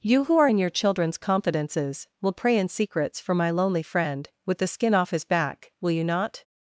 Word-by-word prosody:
You 250 +6 +4
who 330 +3 +4
are 295 -2 +7
in 225 -6 +4
your 185 -2 +2
children's 175 -2 +1
confidences 160 -7 -2
will 195 -1 +1
pray 240 +5 +2
in 190 -3 0
secrets 180 -6 -2
for 180 - -2
my 170 -1 +2
lonely 180 -1 +1
friend 150 -5 -2 0.2
with 185 -2 -2
the 185 - +1
skin 225 +5 0
off 180 -2 +3
his 165 -2 -2
back, 165 -5 -1
will 175 - 0
you 165 0 0
not? 175 +6 -2
180 Hz, 215 wpm, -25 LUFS, 165-200 Hz, 0.2 s, are